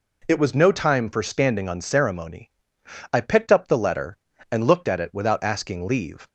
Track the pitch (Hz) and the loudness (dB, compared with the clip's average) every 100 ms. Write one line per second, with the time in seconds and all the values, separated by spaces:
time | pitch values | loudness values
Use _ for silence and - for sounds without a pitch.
0 | _ _ - 160 143 135 180 - 156 135 | _ _ -2 2 2 4 4 4 0 0
1 | 110 117 101 - 135 104 95 87 - 139 | -2 -4 -4 0 0 0 -4 -6 -2 0
2 | 127 90 82 85 - _ _ _ - - | 0 -4 -10 -14 -20 _ _ _ -20 -20
3 | - 127 - 220 220 185 - 139 101 76 | -2 -2 2 0 4 2 4 0 0 -2
4 | 71 - _ _ - 113 117 175 120 90 | -8 -12 _ _ -4 0 2 2 2 -4
5 | 85 101 110 107 104 104 - 90 90 131 | -4 -4 -2 -2 -2 -6 -8 -8 -4 -4
6 | 80 - - | -4 -12 -20